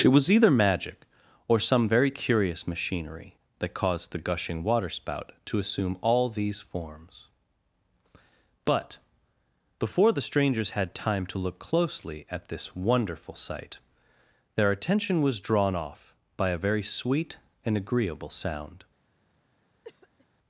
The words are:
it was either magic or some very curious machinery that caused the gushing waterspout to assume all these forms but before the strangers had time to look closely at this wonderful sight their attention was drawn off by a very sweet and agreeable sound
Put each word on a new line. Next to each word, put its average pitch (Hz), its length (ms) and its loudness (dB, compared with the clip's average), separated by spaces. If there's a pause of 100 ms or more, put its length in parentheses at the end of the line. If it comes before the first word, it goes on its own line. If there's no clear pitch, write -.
it 131 140 8
was 143 140 4
either 220 180 8
magic 104 560 2 (420)
or 113 120 4
some 117 280 2
very 123 220 4
curious 104 560 0
machinery 82 720 -6 (220)
that 90 160 -6
caused 90 360 -2
the - 60 -6
gushing 85 460 -4
waterspout 87 720 -4 (120)
to 110 140 -2
assume 95 420 -4
all 123 260 2
these 104 320 -4
forms 82 680 -12 (1400)
but - 320 0 (800)
before 190 340 4
the 151 160 -4
strangers 131 440 0
had 95 260 -4
time 98 320 -2
to - 120 -6
look 90 200 -4
closely 87 720 -4
at 85 160 -8
this - 280 -8
wonderful 95 600 -2
sight - 440 -10 (760)
their 104 160 4
attention 180 500 0
was 131 200 2
drawn 101 340 2
off 78 400 -8 (220)
by 95 140 2
a 87 140 -4
very 104 180 0
sweet 139 540 -4 (280)
and 110 120 0
agreeable 95 520 -2
sound 78 560 -8 (1700)